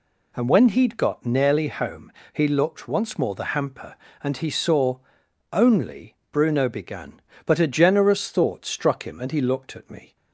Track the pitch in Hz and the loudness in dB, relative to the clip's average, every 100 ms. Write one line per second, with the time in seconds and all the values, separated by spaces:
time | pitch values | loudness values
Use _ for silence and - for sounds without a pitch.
0 | _ _ _ - 120 175 247 190 254 - | _ _ _ -6 2 6 6 4 0 0
1 | 107 - 120 127 139 151 151 - 110 82 | -2 -2 -2 2 2 2 -2 -4 -6 -8
2 | - - - - 151 143 139 - - 151 | -20 -20 -12 -2 0 2 0 -4 -6 -4
3 | 226 - 117 98 104 143 139 131 - - | -4 -4 -4 -4 -4 -4 -4 -10 -20 -20
4 | - _ 143 143 160 - - 151 131 131 | -20 _ -8 -6 -6 -4 0 2 0 -2
5 | _ _ _ _ _ 170 247 208 92 71 | _ _ _ _ _ 2 4 2 -2 -10
6 | 95 _ _ 147 160 147 127 110 - 95 | -18 _ _ 0 2 2 0 -4 -10 -12
7 | 73 - _ - - 156 160 135 170 202 | -12 -20 _ -12 -2 0 2 4 4 6
8 | 202 196 - - 131 90 - - 156 - | 4 2 -2 0 0 -2 -12 -2 -2 -2
9 | - 80 131 156 127 131 - - - 85 | -10 -10 -6 -2 -2 -2 -6 -20 -18 -20
10 | - _ _ | -20 _ _